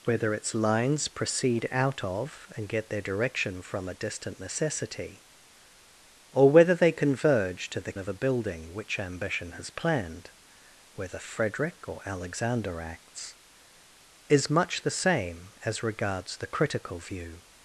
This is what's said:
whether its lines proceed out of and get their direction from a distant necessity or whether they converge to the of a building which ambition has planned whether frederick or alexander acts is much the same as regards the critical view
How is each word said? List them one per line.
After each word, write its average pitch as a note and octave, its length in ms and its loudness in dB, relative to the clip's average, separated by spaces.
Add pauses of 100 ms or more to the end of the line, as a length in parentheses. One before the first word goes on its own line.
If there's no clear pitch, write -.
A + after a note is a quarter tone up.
whether A2+ 280 2
its - 220 -4
lines A2+ 520 4
proceed A#2 640 0
out C3 320 0
of G#2 520 -6
and G#2+ 140 -8
get A2 200 -2
their G#2 140 -2
direction G2+ 580 -2
from F#2+ 260 -6
a F2+ 60 -8
distant - 460 -8
necessity G2 840 -6 (1080)
or C3+ 180 10
whether E3 240 10
they E3+ 180 6
converge B2+ 800 2
to G#2 120 -6
the G2+ 160 -8
of G2 140 -6
a G2 40 -4
building F#2+ 600 -2
which - 240 -6
ambition F2+ 540 -6
has - 180 -12
planned F#2 600 -2 (640)
whether F#2 240 -8
frederick - 720 -4
or F2 160 -8
alexander G2 760 -4
acts - 560 -12 (920)
is D3 220 4
much E3 320 2
the D3 80 0
same F#2+ 640 -2 (120)
as A2 180 -2
regards G2+ 560 -4
the - 80 -8
critical A#2 520 -2
view E2+ 440 -10 (220)